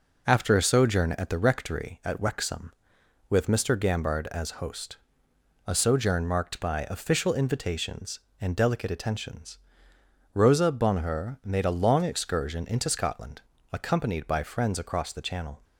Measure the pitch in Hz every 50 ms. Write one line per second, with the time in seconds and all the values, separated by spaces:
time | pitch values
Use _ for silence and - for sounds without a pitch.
0 | _ _ _ _ _ - 127 117 - - 110 95 90 - - 123 131 117 98 95
1 | 85 82 78 - 95 - 85 85 95 123 - - - - 82 - - - 85 _
2 | _ - 85 - 101 107 - - - - - 85 82 82 _ _ _ _ _ _
3 | _ _ _ _ _ _ 101 92 - - 107 110 - - 131 101 101 95 87 85
4 | 80 78 78 78 78 - - 85 80 - - - 90 76 - - - - - _
5 | _ _ _ _ _ _ _ _ _ _ _ _ _ - 107 - - 113 131 135
6 | 113 104 90 85 85 87 90 90 87 - - - - 87 78 76 - - 95 -
7 | - - 165 - - 185 123 127 135 131 147 - - 90 85 80 - - - -
8 | 95 - - - _ _ _ _ 101 92 87 - 113 120 120 - - 95 87 -
9 | - 113 107 104 - - - - 82 - - - _ _ _ _ - - _ _
10 | _ _ _ _ _ _ _ 98 104 123 143 151 175 170 139 117 113 110 98 87
11 | 80 85 80 78 87 117 135 _ _ 98 95 95 95 90 87 87 95 110 131 160
12 | 180 165 - - - - 90 82 71 73 82 85 - - 110 123 - - - -
13 | - 76 - - - 71 71 - _ _ _ _ _ _ - - - - 170 170
14 | 151 117 90 80 73 - 78 78 76 - - - 120 110 95 87 82 - - 87
15 | 78 - - - - - 92 90 82 76 73 - _ _ _